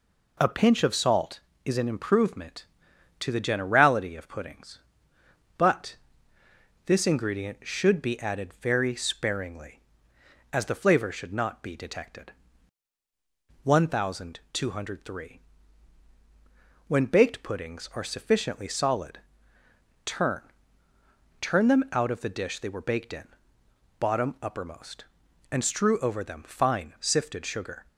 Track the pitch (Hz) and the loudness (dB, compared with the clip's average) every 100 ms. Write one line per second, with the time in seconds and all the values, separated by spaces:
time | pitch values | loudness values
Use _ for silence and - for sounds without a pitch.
0 | _ _ _ _ 139 - 226 226 139 - | _ _ _ _ 0 4 4 6 2 2
1 | 131 107 - - _ _ 143 123 120 113 | 2 2 0 -12 _ _ -4 -2 -2 -4
2 | - 214 220 - 82 - - _ _ _ | 2 2 2 -2 -14 -16 -20 _ _ _
3 | _ _ - 117 110 104 95 120 143 117 | _ _ -4 -2 -2 -2 2 6 8 6
4 | 90 82 - - 87 - - - _ _ | -2 -12 -10 -10 -10 -16 -20 -20 _ _
5 | _ _ _ _ _ - 180 - - - | _ _ _ _ _ 2 2 2 -8 -20
6 | _ _ _ _ _ _ _ _ - 185 | _ _ _ _ _ _ _ _ 0 2
7 | 190 143 110 101 98 - - - 190 185 | 4 2 0 -4 -6 -10 -10 2 2 2
8 | 123 120 110 101 92 - 120 123 127 120 | -2 -4 -4 -4 -8 -6 0 2 0 -2
9 | - - 113 101 90 82 73 - _ _ | -6 -2 -2 -2 -6 -12 -18 -20 _ _
10 | _ _ _ _ _ 135 107 113 202 156 | _ _ _ _ _ -4 -4 0 4 4
11 | 104 - 87 104 90 - - 82 90 85 | 2 -8 -8 -4 -4 -6 -14 -12 -10 -10
12 | 80 - - - _ _ _ _ _ _ | -12 -16 -20 -20 _ _ _ _ _ _
13 | _ _ _ _ _ _ 135 151 165 120 | _ _ _ _ _ _ 4 4 4 0
14 | 98 90 87 82 _ - 127 101 101 98 | -2 -6 -12 -16 _ -6 -6 -6 -8 -10
15 | - 92 78 - _ _ _ _ - - | -10 -12 -12 -18 _ _ _ _ -20 -20
16 | - _ _ _ _ _ _ _ _ 143 | -20 _ _ _ _ _ _ _ _ 0
17 | 127 180 254 - - 101 82 85 - - | 4 6 6 2 -8 -8 -8 -12 -12 -10
18 | - - - 220 - - 98 - 139 120 | -8 -10 0 2 2 -8 -8 -2 0 0
19 | - - _ _ _ _ _ _ _ _ | -4 -16 _ _ _ _ _ _ _ _
20 | - - 160 98 - _ _ _ _ _ | -12 -2 0 0 -10 _ _ _ _ _
21 | _ _ _ _ - 175 233 269 262 127 | _ _ _ _ 0 4 6 6 4 0
22 | 120 117 113 98 92 - 107 95 104 117 | 0 -2 -4 -4 -6 -6 -8 -6 -2 -2
23 | - 80 - - _ _ _ _ _ _ | -2 -14 -14 -20 _ _ _ _ _ _
24 | 107 113 127 - 110 - 87 80 - - | 0 0 -2 -4 -10 -8 -12 -14 -18 -20
25 | - _ _ _ _ 135 - - 208 220 | -20 _ _ _ _ -2 -2 0 2 2
26 | 123 107 92 80 - - 131 113 78 - | 0 -2 -8 -12 -16 0 2 2 -6 -8
27 | - 156 - 90 - 110 95 - - | 0 0 -2 -10 -8 -8 -8 -14 -18